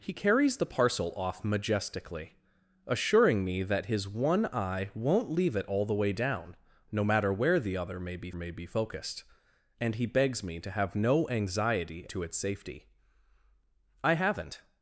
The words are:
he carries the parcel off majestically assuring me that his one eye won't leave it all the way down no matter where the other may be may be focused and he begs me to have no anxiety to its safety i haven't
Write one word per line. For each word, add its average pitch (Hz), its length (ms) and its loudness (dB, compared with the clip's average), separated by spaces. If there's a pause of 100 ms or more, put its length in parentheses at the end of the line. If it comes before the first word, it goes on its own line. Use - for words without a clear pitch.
he - 100 -6
carries 247 440 4
the - 80 2
parcel 120 500 0
off 92 280 -4
majestically 98 880 -2 (540)
assuring 123 580 4
me 92 160 -2
that 95 240 0
his 101 220 0
one 143 400 0
eye 95 480 -2
won't 156 340 2
leave 160 260 0
it 98 120 0
all 101 180 0
the 107 80 0
way 101 180 2
down 92 460 -4 (340)
no 107 120 0
matter 104 280 4
where 139 280 2
the 98 180 -2
other 90 220 -4
may 90 160 -6
be 87 180 -8
may 85 160 -6
be 85 160 -8
focused - 580 -4 (560)
and 117 160 0
he 117 100 0
begs 127 380 0
me 85 160 -6
to 95 120 -8
have 101 220 -2
no 123 360 4
anxiety 101 760 0
to 92 160 -4
its 82 120 -8
safety - 540 -6 (1120)
i 160 120 4
haven't 160 480 -2 (200)